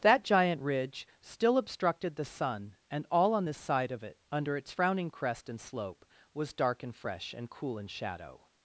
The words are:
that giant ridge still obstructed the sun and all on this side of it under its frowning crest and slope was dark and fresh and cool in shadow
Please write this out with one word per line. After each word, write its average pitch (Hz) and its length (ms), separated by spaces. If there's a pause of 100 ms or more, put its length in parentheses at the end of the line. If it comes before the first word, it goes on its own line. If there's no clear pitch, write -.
that 233 220
giant 180 400
ridge 135 440 (140)
still 240 380
obstructed 180 580
the 151 80
sun 107 520 (140)
and 147 200
all 190 240
on 202 100
this 151 160
side 131 320
of 113 140
it - 160 (100)
under 147 260
its 135 160
frowning 180 400
crest - 380
and 117 120
slope 101 440 (300)
was 147 180
dark 127 320
and 120 100
fresh - 380
and 120 180
cool 123 280
in 101 100
shadow 85 580 (180)